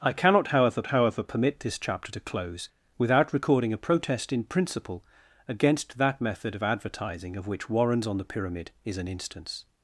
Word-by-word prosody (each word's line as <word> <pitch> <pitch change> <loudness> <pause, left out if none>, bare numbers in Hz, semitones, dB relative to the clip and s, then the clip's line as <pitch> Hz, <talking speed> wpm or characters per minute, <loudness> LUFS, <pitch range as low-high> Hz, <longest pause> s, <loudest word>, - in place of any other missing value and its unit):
I - - +3
cannot 190 +1 +6
however 130 -5 +4
however 120 -5 +3
permit 130 +4 0
this - - -4
chapter - - -5
to - - -9
close 90 -1 -7 0.3
without 130 +5 +4
recording 130 -6 +3
a - - -5
protest 165 -7 0
in 120 -3 0
principle 140 - -3 0.4
against 145 +1 +2
that 135 -1 +2
method 110 -5 -3
of - - -11
advertising 90 +1 -4
of 95 0 -9
which 100 -2 -6
Warren's 120 0 +2
on 105 -2 -2
the 95 - -3
Pyramid 90 -4 -7 0.2
is 105 -4 -5
an 95 -1 -5
instance. 95 0 -8
120 Hz, 175 wpm, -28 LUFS, 100-140 Hz, 0.4 s, cannot